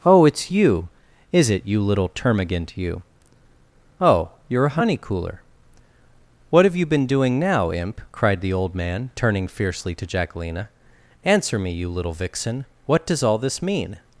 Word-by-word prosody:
"Oh, 180 -2 +9
it's 150 +2 +2
you, 175 - +3 0.4
is 170 -10 +5
it, 95 -1 -2
you 105 +2 +1
little 100 -2 +1
termagant 95 -6 -2
you? 90 -1 -6 1.0
Oh, - - +4 0.2
you're 125 +3 +2
a 145 0 -1
honey 210 +3 +2
cooler. 95 -4 -7 1.1
What 175 +4 +8
have 200 -3 +3
you 175 -1 0
been 150 -3 +2
doing 130 -1 +2
now, 180 - +1
Imp?" 85 +6 -6
cried 100 -5 +1
the 95 -1 -2
old 95 -1 -2
man, 90 +8 -5
turning 105 -6 0
fiercely 95 -2 -4
to 90 +4 -10
Jacquelina. 85 +2 -5 0.5
"Answer 190 - +3
me, 95 -2 -4
you 85 +1 -6
little 85 -1 -5
vixen! 115 +9 -5 0.2
what 160 +4 +2
does 170 -5 -1
all 110 -3 +3
this 135 +2 -3
mean?" 195 +2 -4
105 Hz, 165 wpm, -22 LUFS, 90-145 Hz, 1.1 s, Oh